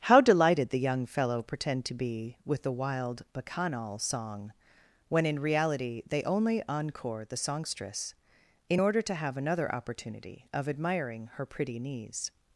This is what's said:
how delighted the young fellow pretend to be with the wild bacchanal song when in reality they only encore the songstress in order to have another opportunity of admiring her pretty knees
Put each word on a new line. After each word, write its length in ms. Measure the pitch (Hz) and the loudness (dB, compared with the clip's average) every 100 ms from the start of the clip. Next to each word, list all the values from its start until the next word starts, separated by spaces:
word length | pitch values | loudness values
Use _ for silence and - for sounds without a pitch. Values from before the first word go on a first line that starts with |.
how 140 | - 254 | 10 10
delighted 520 | 247 180 165 170 127 | 10 8 6 4 2
the 80 | 131 | 0
young 260 | 131 131 | 0 0
fellow 380 | 123 - 123 120 | -2 0 0 -2
pretend 420 | 113 143 156 131 | -4 -6 -4 -4
to 80 | - | -4
be 420 | 123 123 113 113 - | -6 -4 -4 -8 -12
with 200 | - 143 | -4 -2
the 100 | 139 | -2
wild 520 | 123 135 131 123 120 - | -2 -4 -4 -4 -8 -10
bacchanal 680 | 131 - - 180 123 110 101 | -10 -8 -4 -4 -4 -6 -6
song 540 | - 127 110 104 104 - _ - _ _ _ | -4 -4 -6 -8 -12 -16 _ -20 _ _ _
when 160 | 160 160 | 2 2
in 140 | 147 | 0
reality 640 | 151 151 160 139 123 117 - | 0 2 2 0 -4 -6 -2
they 160 | 147 | -2
only 400 | - 196 226 226 - | 0 0 2 0 -2
encore 560 | 147 151 - 123 110 110 | -2 -4 -4 -6 -6 -6
the 100 | 123 | -6
songstress 760 | - 147 156 - 98 - - - _ _ _ _ _ | -4 -4 -6 -6 -8 -8 -10 -12 _ _ _ _ _
in 100 | 180 | 4
order 240 | 196 220 | 4 2
to 140 | 214 | 0
have 220 | 170 151 131 | -2 -2 -2
another 360 | 143 175 147 | -2 0 0
opportunity 720 | 123 117 120 117 107 92 - _ | -4 -6 -8 -10 -10 -12 -16 _
of 160 | 143 139 | -4 -2
admiring 600 | 143 165 185 127 113 113 | -2 -2 -2 -2 -6 -10
her 140 | - 135 | -8 -8
pretty 320 | - 123 117 | -4 -4 -4
knees 520 | 131 131 107 - - _ _ | -6 -8 -8 -8 -10 _ _